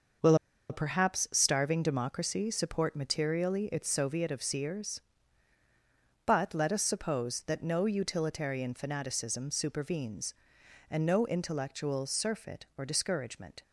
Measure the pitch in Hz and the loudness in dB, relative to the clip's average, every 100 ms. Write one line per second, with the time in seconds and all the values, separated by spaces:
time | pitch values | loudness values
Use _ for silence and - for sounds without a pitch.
0 | _ _ 160 156 _ _ - - 151 151 | _ _ 8 8 _ _ -14 -4 -2 2
1 | 185 - - - - 139 139 165 165 135 | 2 2 -2 2 4 4 2 2 2 0
2 | 123 - 170 185 214 - 165 - 160 147 | -2 -2 -4 -2 -2 -2 -2 0 -2 -2
3 | 139 - 156 165 180 196 208 151 - - | -4 -2 0 0 0 0 -2 -4 -2 0
4 | 139 160 165 135 - 139 143 196 208 - | 0 0 -2 -4 -4 -2 -4 -4 -6 -8
5 | _ _ _ _ _ _ _ _ _ _ | _ _ _ _ _ _ _ _ _ _
6 | _ _ - 202 196 170 156 208 - 202 | _ _ 4 4 4 0 2 2 0 -2
7 | - 135 120 - - 156 165 165 214 202 | 0 0 0 -4 -4 -2 0 2 2 0
8 | 185 175 156 - 143 131 127 123 139 143 | 0 0 -2 -2 -4 -2 -4 -4 -4 -4
9 | 131 - 117 123 139 - 151 151 143 170 | -2 -4 -4 -4 -2 -2 -2 -2 -2 -2
10 | 120 98 - - _ _ - - - 156 | -4 -6 -8 -10 _ _ -20 -20 -4 0
11 | 160 190 233 175 170 151 135 - 147 139 | 4 4 4 0 0 -4 -4 -4 -2 0
12 | 135 - 220 214 - - - - 135 151 | -2 -2 -2 -2 -6 -12 -12 -10 -2 -2
13 | - 170 120 - 87 - _ | 0 -4 -4 -12 -14 -16 _